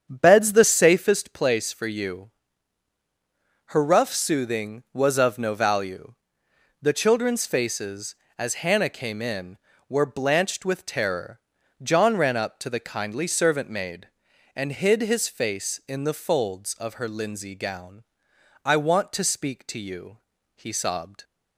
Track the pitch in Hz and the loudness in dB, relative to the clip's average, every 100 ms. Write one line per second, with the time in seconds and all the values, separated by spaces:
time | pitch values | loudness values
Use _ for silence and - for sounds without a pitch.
0 | _ 131 170 214 214 202 220 - 170 175 | _ 4 8 8 8 4 6 6 6 6
1 | - 202 - - 139 113 - - 113 104 | 2 0 -2 -2 0 0 -2 -8 -6 -4
2 | 98 90 104 _ _ _ _ _ _ _ | -4 -6 -14 _ _ _ _ _ _ _
3 | _ _ _ _ _ _ _ 156 147 185 | _ _ _ _ _ _ _ 0 6 4
4 | 262 - - 147 117 113 107 110 _ 131 | 4 -2 0 0 0 -4 -4 -12 _ 0
5 | 139 131 127 110 110 104 107 104 98 92 | 2 4 2 2 -4 0 2 2 -2 -10
6 | - _ _ _ _ _ _ _ 143 143 | -16 _ _ _ _ _ _ _ -2 2
7 | 214 233 247 240 - 143 117 - 101 98 | 2 4 2 -2 -2 -2 -2 -4 -8 -10
8 | 113 - _ - 120 - 170 208 170 - | -14 -16 _ -8 -6 -4 0 0 0 -4
9 | 120 107 120 101 90 98 _ _ _ 135 | -8 -6 -6 -6 -10 -18 _ _ _ 0
10 | 143 135 135 156 190 - 185 185 - 135 | 0 0 0 0 0 -4 -4 -6 -6 -4
11 | 101 87 95 117 _ _ _ _ 127 165 | -2 -4 -8 -20 _ _ _ _ 0 4
12 | 220 214 139 120 107 _ 131 120 - 113 | 4 2 0 0 -4 _ -8 -8 -8 -6
13 | 104 113 170 - 170 143 - 104 92 87 | -6 -6 -4 2 2 0 -6 -8 -8 -10
14 | - _ _ _ _ - 139 139 190 220 | -20 _ _ _ _ -8 -8 -2 2 2
15 | 220 233 - - 113 98 - - - 135 | 2 -2 -2 -2 -4 -2 -8 -10 -10 -6
16 | 147 151 - 156 104 95 101 - 113 - | -4 -6 0 0 0 -6 -10 -8 -10 -6
17 | 117 107 107 104 101 98 101 92 90 101 | -8 -6 -8 -8 -12 -8 -8 -8 -14 -20
18 | _ _ _ _ _ _ 139 151 151 180 | _ _ _ _ _ _ 0 0 2 0
19 | - - 185 - 143 120 - 120 98 90 | 0 -4 -4 -2 -6 -8 -12 -10 -10 -10
20 | 95 107 _ _ _ _ 113 104 104 87 | -12 -20 _ _ _ _ -8 -4 -4 -4
21 | 85 101 - _ _ | -8 -20 -20 _ _